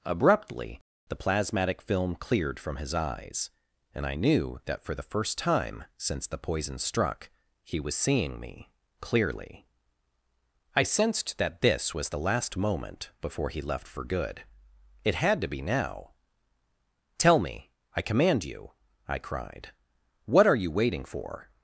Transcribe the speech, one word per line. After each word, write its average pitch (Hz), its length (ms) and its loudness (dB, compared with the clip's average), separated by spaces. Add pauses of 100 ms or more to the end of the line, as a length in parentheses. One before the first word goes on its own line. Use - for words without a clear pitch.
Abruptly 85 720 2 (300)
the - 60 -2
plasmatic 95 680 0
film 92 340 0
cleared 80 420 0
from 73 200 -4
his 71 160 -6
eyes 78 560 -4 (440)
and 69 120 -4
I 69 100 -2
knew 80 480 2
that - 220 -4
for 78 100 -2
the 69 80 -8
first - 340 -2
time, 71 460 0 (140)
since - 280 -4
the - 120 -6
poison 73 400 -4
struck, - 520 -2 (320)
he - 160 -4
was 73 160 -2
seeing 82 460 0
me, 58 300 -14 (320)
clearly. 78 640 0 (1120)
I 139 60 6
sensed - 560 0
that 85 240 -2
this 85 340 2
was 76 140 -4
the - 100 -4
last 98 400 -2
moment 80 540 -4 (100)
before 71 300 -4
he 78 100 -4
left 71 260 -4
for - 160 -10
good. 60 380 -2 (600)
It 104 100 4
had 180 300 2
to - 40 -2
be - 140 -6
now! 80 520 -4 (1040)
"Tell 170 200 8
me. 64 300 -6 (260)
I 85 60 0
command 131 420 2
you," 52 280 -12 (360)
I 69 120 -4
cried. 57 500 -10 (560)
"What 175 220 8
are 160 100 6
you 90 140 0
waiting 87 340 2
for?" - 460 -10 (120)